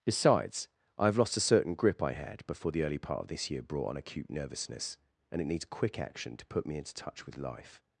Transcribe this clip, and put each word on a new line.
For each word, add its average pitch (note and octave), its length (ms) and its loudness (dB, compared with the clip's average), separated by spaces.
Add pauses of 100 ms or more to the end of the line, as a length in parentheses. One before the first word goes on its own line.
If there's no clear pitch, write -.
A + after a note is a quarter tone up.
Besides, G#2 600 4 (300)
I - 80 4
have G#2+ 120 6
lost A#2 200 4
a G#2+ 40 2
certain F2 340 6
grip G2+ 260 4
I C#2 120 0
had D2 340 -10
before D#2 240 -2
the D#2+ 120 2
early D2 140 0
part - 240 -4
of - 60 -8
this - 240 -6
year C2+ 100 -4
brought B1 280 -4
on C2+ 80 -4
acute C#2+ 320 -8
nervousness, C2 680 -8 (340)
and E2+ 100 -2
it D#2+ 40 0
needs E2 200 -2
quick - 340 -2
action - 380 -8
to - 80 -18
put - 200 -2
me D2+ 120 -4
into D2 160 -10
touch - 320 -10
with A1+ 120 -12
life. B1+ 440 -10 (200)